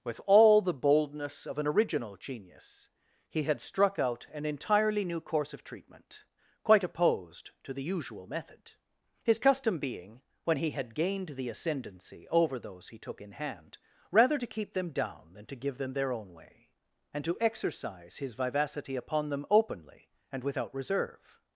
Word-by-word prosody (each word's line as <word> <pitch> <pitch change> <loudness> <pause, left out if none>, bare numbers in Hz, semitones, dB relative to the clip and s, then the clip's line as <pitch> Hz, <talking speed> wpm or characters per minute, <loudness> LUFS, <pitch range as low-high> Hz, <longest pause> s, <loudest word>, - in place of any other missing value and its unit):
With 120 -2 -7
all 210 +1 +10
the 180 -3 0
boldness 145 +1 +1
of 140 - -6
an 150 - -1
original 150 - +1
genius, 110 -10 -9 0.4
he 155 - -1
had 150 0 0
struck 200 0 +3
out 120 -2 -1
an 150 0 -6
entirely 210 +8 +2
new 170 -2 -4
course 150 -2 -2
of 140 - -12
treatment - - -14 0.4
quite 215 -2 +7
opposed 95 - -1
to 135 - -7
the 135 0 -6
usual 180 +2 -5
method; - - -9 0.5
his 225 -2 +5
custom 265 -6 +4
being, 120 - -7 0.2
when 165 -2 +2
he 155 +2 -1
had 130 -6 -6
gained 185 +2 -1
the 130 -3 -5
ascendancy 115 - -2
over 165 -6 +3
those 95 -6 -9
he 115 - -14
took - - -10
in 100 0 -14
hand, 105 - -8 0.3
rather 255 +7 +6
to 240 - -3
keep 215 -2 -6
them 185 -2 -2
down 90 - -5
than 105 +2 -17
to 140 - -9
give 135 0 -5
them 130 -1 -5
their 135 -1 -1
own 105 -7 -7
way; 80 - -23 0.4
and 145 0 -4
to 170 +3 -1
exercise 95 - -1
his 135 -4 -5
vivacity 140 +3 -1
upon 150 +4 -2
them 145 0 -4
openly, 210 - +1 0.2
and 135 -2 -6
without 140 0 -3
reserve. 135 +9 -3
145 Hz, 175 wpm, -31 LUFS, 125-180 Hz, 0.5 s, all